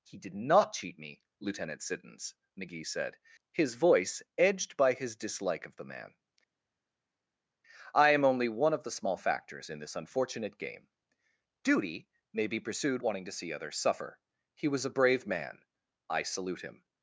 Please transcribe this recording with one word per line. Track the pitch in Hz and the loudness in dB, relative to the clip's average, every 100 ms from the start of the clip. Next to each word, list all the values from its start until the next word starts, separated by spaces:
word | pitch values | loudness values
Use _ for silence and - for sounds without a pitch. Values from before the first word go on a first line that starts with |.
"He | - 104 | -16 -14
did | 95 | -10
not | 98 127 175 - | -6 6 6 6
cheat | - 90 78 | -4 -8 -10
me, | 76 71 _ _ | -18 -18 _ _
Lieutenant | 104 98 82 71 | -8 -6 -8 -8
Siddons," | - 87 60 57 - _ _ - | -6 -8 -8 -14 -14 _ _ -14
McGee | 90 82 78 | -10 -10 -6
said, | 85 65 - _ - _ | -4 -6 -8 _ -20 _
his | - 143 | 0 0
voice | 120 175 107 92 - - - | 4 6 6 4 -8 -10 2
edged | 185 196 - - | 2 2 -6 2
by | 131 | 2
his | 123 131 | 2 -6
dislike | 107 107 - 95 80 80 | -6 -8 -4 -2 -2 -8
of | |
the | - | -16
man. | 67 64 50 _ _ _ _ _ _ _ _ _ _ _ _ _ _ _ _ - - | -14 -12 -14 _ _ _ _ _ _ _ _ _ _ _ _ _ _ _ _ -20 -2
"I | - 147 | 6 6
am | 147 | 8
only | 139 127 120 | 6 4 0
one | 110 151 | 2 2
of | 156 | 2
the | 120 | -4
small | - 98 87 | -4 -2 0
factors | 92 71 - 71 - | 0 -2 -6 -16 -12
in | 76 | -10
this | 76 87 | -8 -10
unfortunate | 80 131 127 120 104 - | -4 -2 -2 -4 -8 -8
game. | 69 - _ _ _ _ _ _ _ _ | -10 -10 _ _ _ _ _ _ _ _
Duty | - 277 92 90 _ _ _ | 0 0 0 -8 _ _ _
may | 110 107 | -4 -2
be | 110 | -2
pursued | 110 101 147 127 | -4 -2 -2 0
wanting | 120 98 | -2 -2
to | 92 | -8
see | - 85 | -10 -8
others | 73 78 - | -8 -8 -2
suffer. | 127 - 65 - _ _ _ | 0 0 -6 -14 _ _ _
He | _ 151 | _ -2
was | 139 127 | -2 -2
a | 135 | 4
brave | 127 127 104 | 4 4 0
man. | 90 67 - _ _ _ _ - | -4 -4 -12 _ _ _ _ -4
I | 82 | -4
salute | 80 - 92 85 | -2 -4 -4 -6
him." | 76 55 _ _ | -10 -14 _ _